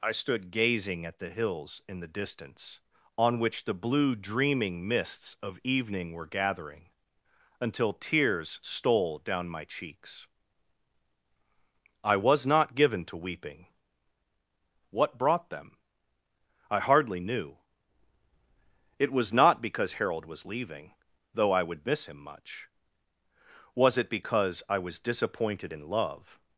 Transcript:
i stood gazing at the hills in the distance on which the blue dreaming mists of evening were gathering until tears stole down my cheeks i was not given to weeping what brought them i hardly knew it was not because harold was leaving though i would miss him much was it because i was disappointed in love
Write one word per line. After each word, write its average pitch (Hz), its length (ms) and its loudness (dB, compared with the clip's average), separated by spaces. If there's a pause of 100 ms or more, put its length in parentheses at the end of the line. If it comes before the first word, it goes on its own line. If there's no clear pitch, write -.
i 110 80 -2
stood 110 380 -4
gazing 98 560 0
at 82 140 -12
the 90 100 -8
hills 87 580 -4
in 92 120 -10
the 85 80 -10
distance 80 720 -10 (400)
on 120 180 6
which 113 280 0
the 110 80 -2
blue 123 420 2
dreaming 104 720 0
mists - 560 -2
of 95 200 -10
evening 107 500 -2
were 82 120 -10
gathering 85 640 -4 (720)
until 113 340 0
tears 107 720 0
stole 92 560 2
down 90 280 -4
my 80 160 -8
cheeks - 600 -14 (1800)
i 104 140 6
was 127 300 4
not 151 260 4
given 117 320 2
to - 120 -12
weeping 82 500 -10 (1200)
what 123 300 0
brought 151 320 2
them - 260 -12 (960)
i 104 80 2
hardly 123 400 4
knew 90 380 -4 (1400)
it 143 140 0
was 120 200 0
not 131 300 6
because 104 320 -4
harold 85 320 -2
was 80 220 -12
leaving 90 460 -10 (380)
though 107 200 4
i 92 100 6
would 82 240 -4
miss 147 220 -2
him 73 100 -16
much - 520 -16 (1040)
was 127 240 6
it 110 100 -2
because 101 580 0
i 101 120 2
was 90 180 -6
disappointed 107 760 -2
in 76 180 -12
love 95 500 -4 (200)